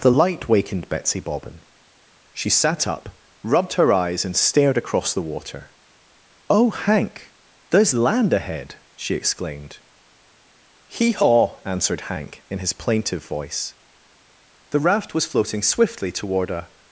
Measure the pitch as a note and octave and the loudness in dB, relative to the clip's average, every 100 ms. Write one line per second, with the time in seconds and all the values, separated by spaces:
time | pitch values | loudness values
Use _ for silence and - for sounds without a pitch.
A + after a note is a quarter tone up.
0 | C3 B2 F#3 F3 - G#2+ F#2+ F#2 D#2+ D#2 | 4 4 2 0 2 2 2 -6 -4 -4
1 | - G2 E2 D2+ A#1 E2 _ _ _ _ | -4 -6 -6 -6 -8 -18 _ _ _ _
2 | _ _ _ - - - D3+ E3 G2+ D#2+ | _ _ _ -8 -2 2 2 0 -4 -4
3 | - - _ _ A2 D3 F#3 - D3+ F#2+ | -8 -20 _ _ 0 2 2 2 4 4
4 | F2 F2+ F#2+ F2+ - D3 C#3+ B2 - F#2+ | 2 -2 -2 0 2 4 4 2 0 -2
5 | - - E2 D2+ - C#2+ C#2+ _ _ _ | 0 -4 -4 -8 -10 -14 -16 _ _ _
6 | _ _ _ _ _ G3 A#3+ - - G#3 | _ _ _ _ _ 2 2 0 2 2
7 | A#2 - - _ _ _ _ F#3+ G#3+ B2 | 0 -6 -20 _ _ _ _ 4 4 4
8 | A#2+ A3+ G#3 G#2 F#2+ D#2 B1+ - _ - | 2 2 2 2 0 -8 -10 -18 _ -14
9 | - E2 - - E2+ C#2+ C#2+ - _ _ | -4 -2 -2 -4 -8 -8 -14 -18 _ _
10 | _ _ _ _ _ _ _ _ _ - | _ _ _ _ _ _ _ _ _ -2
11 | A#3 - C#3+ A#2+ G2+ - G2+ F#2 - F2 | 0 4 4 6 4 -2 -6 -4 -2 -4
12 | - E2+ D2 - _ G2 F#2 - - A2 | -4 -8 -8 -16 _ -6 -6 -4 -2 0
13 | G#2+ F2 - D2 D2 - - - _ _ | -2 -8 -6 -8 -6 -8 -10 -14 _ _
14 | _ _ _ _ _ _ _ D3 D#3 G#3 | _ _ _ _ _ _ _ 0 2 0
15 | - E3 - A#2+ G#2+ G#2+ - - A#3 - | -2 -4 0 0 0 -2 -2 2 0 0
16 | F#2 - G2+ F#2+ F2+ E2+ E2 _ _ | -6 -4 -2 -2 -2 -6 -8 _ _